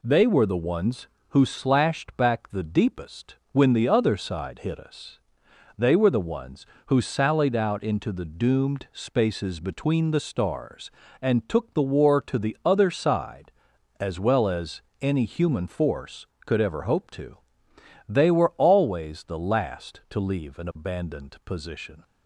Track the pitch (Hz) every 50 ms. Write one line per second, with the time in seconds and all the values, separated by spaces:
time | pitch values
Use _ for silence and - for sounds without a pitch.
0 | - 117 139 170 220 247 208 139 113 95 95 87 82 87 87 85 87 113 127 -
1 | - _ _ _ _ _ - 139 135 - - - - 131 135 143 151 165 156 -
2 | - - - - 123 120 120 - - _ - 95 87 80 85 165 220 254 _ -
3 | 69 - - - - - - _ _ _ - 131 139 131 123 113 113 131 196 247
4 | 247 143 107 - - - 92 80 73 65 65 - - 95 80 - - - - -
5 | - - - _ _ _ _ _ _ _ _ _ _ _ - - 117 123 156 202
6 | 220 202 139 107 87 82 80 71 64 65 67 - - _ - _ _ - 135 127
7 | 113 - - - 139 143 160 156 147 139 117 113 110 107 104 104 - 110 107 101
8 | - 110 98 90 87 78 78 85 117 123 131 135 135 139 143 139 - _ _ -
9 | - - _ 123 113 110 107 - 104 95 87 80 85 95 87 - - 151 160 165
10 | 165 160 156 151 - - - - 107 90 73 64 60 - - - - - _ _
11 | - - - - - 131 123 117 - - - 233 226 _ _ 156 139 135 139 143
12 | 147 147 143 143 - - - 117 104 110 - _ _ 165 196 190 202 180 - -
13 | - 147 123 87 67 110 117 139 - - _ _ _ _ _ _ _ _ _ _
14 | 101 98 87 85 95 117 135 131 110 98 90 87 87 80 - - _ _ _ _
15 | 139 139 143 135 120 107 - - 170 170 139 92 90 90 - - 156 135 87 69
16 | 64 - - - - _ _ _ _ - 120 107 110 98 78 76 - 101 139 190
17 | _ _ - - 71 62 62 _ _ _ _ _ _ _ _ - - - - -
18 | _ - 101 135 151 175 170 165 170 165 _ - 135 170 196 202 175 113 90 85
19 | 80 78 78 - - - 85 80 85 95 107 110 92 78 64 - - - - -
20 | _ _ - 107 98 95 98 90 76 71 69 - 85 87 - 78 76 95 90 90
21 | 87 82 76 73 69 69 - - _ - 95 82 73 82 76 - - - 78 76
22 | _ _ _ _ _